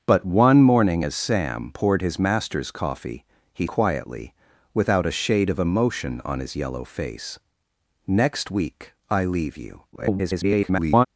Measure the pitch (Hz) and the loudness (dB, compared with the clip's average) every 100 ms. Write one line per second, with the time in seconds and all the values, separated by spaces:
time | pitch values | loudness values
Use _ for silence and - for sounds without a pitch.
0 | - 98 92 92 123 139 131 120 101 85 | 4 2 4 4 6 8 8 6 4 2
1 | 76 - - 107 73 57 60 - 101 98 | -2 -4 -2 -2 -2 -6 -10 -4 0 0
2 | 90 80 95 107 - 78 65 - 78 65 | -2 0 0 0 -2 -6 -8 -6 -6 -6
3 | 65 58 _ _ _ - 87 - 104 71 | -10 -12 _ _ _ -6 -4 0 0 -2
4 | - 58 57 _ _ _ _ 107 101 95 | -8 -12 -14 _ _ _ _ -2 2 2
5 | 82 - - 107 95 87 85 98 120 - | 0 -4 0 0 0 0 0 0 0 -2
6 | 69 60 - 67 65 73 67 64 65 - | -8 -8 -6 -8 -6 -6 -6 -8 -10 -8
7 | 71 55 - - _ _ _ _ _ _ | -8 -8 -14 -16 _ _ _ _ _ _
8 | - 98 139 - - 98 78 _ - _ | -2 2 2 -2 -6 -4 -4 _ -20 _
9 | _ 101 92 90 76 - 55 50 _ - | _ -2 0 -2 -4 -8 -16 -16 _ -4
10 | - 98 92 90 98 104 101 95 82 113 | -2 -2 -2 -2 0 0 2 0 4 2
11 | 123 | 2